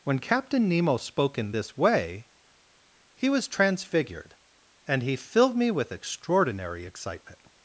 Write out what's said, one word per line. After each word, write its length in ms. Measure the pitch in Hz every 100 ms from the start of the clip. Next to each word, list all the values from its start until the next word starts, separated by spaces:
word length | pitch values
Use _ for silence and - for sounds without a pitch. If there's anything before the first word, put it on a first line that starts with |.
When 140 | - 135
Captain 500 | - 247 262 269 208
Nemo 300 | 170 170 120
spoke 400 | - - 139 131
in 160 | 104
this 260 | 110 101 -
way, 520 | 185 202 85 95 - _ _ _ _ _ _ _ _
he 120 | _ 262
was 200 | 277 -
transfigured, 880 | - 196 185 - 170 117 80 - - _ _ _ _
and 160 | - 135
he 140 | 123
filled 420 | 131 - 226 262 240
me 140 | 240
with 200 | 175 117
extraordinary 920 | 90 - - - 185 156 98 90 87
excitement. 560 | 87 - - 85 - - - _